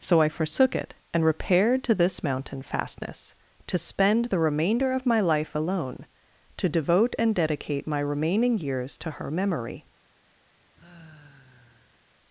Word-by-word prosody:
So 170 -3 +5
I 155 -1 +4
forsook 160 +11 +2
it - - -5 0.2
and 165 -1 +2
repaired 190 - +2
to 225 - +2
this 180 0 +1
mountain 135 -1 -4
fastness - - -6 0.3
to - - 0
spend 200 +6 +4
the 195 -7 -1
remainder 170 - +1
of 260 0 -2
my 230 -3 +3
life 155 -4 0
alone 155 -3 -3 0.5
to - - +1
devote 175 - +2
and 225 -1 +2
dedicate 155 -4 -2
my 150 -1 -1
remaining 165 +12 +1
years 135 -5 -4
to 160 - -6
her 145 - -8
memory." 165 -7 -3
170 Hz, 135 wpm, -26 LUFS, 150-210 Hz, 0.5 s, So